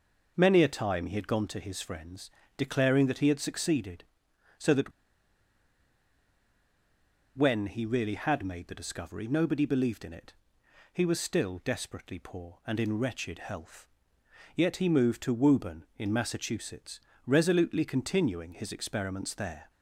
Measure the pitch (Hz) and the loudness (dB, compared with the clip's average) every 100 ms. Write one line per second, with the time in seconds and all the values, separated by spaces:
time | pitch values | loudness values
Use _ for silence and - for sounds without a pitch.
0 | _ _ _ - 185 185 147 - 107 90 | _ _ _ 4 8 8 6 2 -2 -2
1 | 85 104 - 110 104 107 104 92 - 85 | -2 -6 -2 -2 -2 -6 -8 -10 -10 -12
2 | 82 92 - _ _ - 135 - 131 135 | -12 -16 -18 _ _ -8 -4 2 4 6
3 | 135 123 147 143 - - - 147 95 87 | 4 2 2 2 -2 -4 -2 -2 -2 -14
4 | - _ _ _ _ _ - 139 - _ | -20 _ _ _ _ _ 4 4 2 _
5 | _ _ _ _ _ _ _ _ _ _ | _ _ _ _ _ _ _ _ _ _
6 | _ _ _ _ _ _ _ _ _ _ | _ _ _ _ _ _ _ _ _ _
7 | _ _ _ 131 139 113 101 113 110 123 | _ _ _ 2 4 4 -2 -4 -2 0
8 | 107 101 - 143 95 87 87 - - - | 0 -2 0 0 -2 -8 -12 -12 -10 -10
9 | 85 92 110 151 160 147 147 131 123 104 | -10 -10 -2 0 0 0 2 2 0 -2
10 | 90 82 - _ _ _ _ _ _ - | -12 -14 -18 _ _ _ _ _ _ -2
11 | 175 165 - 180 101 90 - 117 - 92 | 0 0 0 0 0 -4 -4 -4 -6 -14
12 | - 92 - 92 87 90 - 110 110 107 | -12 -12 -10 -12 -14 -14 -6 -2 0 0
13 | 127 - - 85 - 92 - - _ _ | -2 -4 -10 -10 -10 -10 -12 -20 _ _
14 | _ _ _ - - - 170 - 185 151 | _ _ _ -20 -8 0 0 2 4 6
15 | 120 113 - 117 143 131 92 80 - - | 4 2 -4 4 6 6 2 -12 -18 -6
16 | 104 113 117 110 - 110 - - - - | -2 0 -2 -6 -6 -6 -8 -16 -16 -20
17 | _ _ - 143 170 175 - - 156 131 | _ _ 2 4 4 2 2 0 0 -2
18 | - 196 151 87 82 87 110 - - 107 | 0 0 0 -2 -10 -10 -10 -8 -6 -4
19 | 95 95 - - 98 78 - _ | -4 -6 -8 -8 -8 -10 -18 _